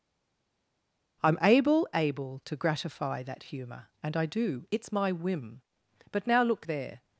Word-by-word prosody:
"I'm 160 Hz, +1 st, +5 dB
able 275 Hz, -, +6 dB
able 140 Hz, -4 st, -1 dB
to 155 Hz, -, -6 dB
gratify 150 Hz, -3 st, -3 dB
that 130 Hz, 0 st, -11 dB
humour 125 Hz, -4 st, -11 dB
and 150 Hz, +1 st, -5 dB
I 160 Hz, 0 st, +1 dB
do. 170 Hz, -, -3 dB
It's 220 Hz, 0 st, -4 dB
my 200 Hz, -2 st, +1 dB
whim. 160 Hz, -10 st, -5 dB, 0.5 s
But 205 Hz, +2 st, -3 dB
now 245 Hz, +1 st, +6 dB
look 230 Hz, -6 st, -1 dB
there." 135 Hz, -7 st, -6 dB
160 Hz, 140 wpm, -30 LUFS, 135-205 Hz, 0.5 s, able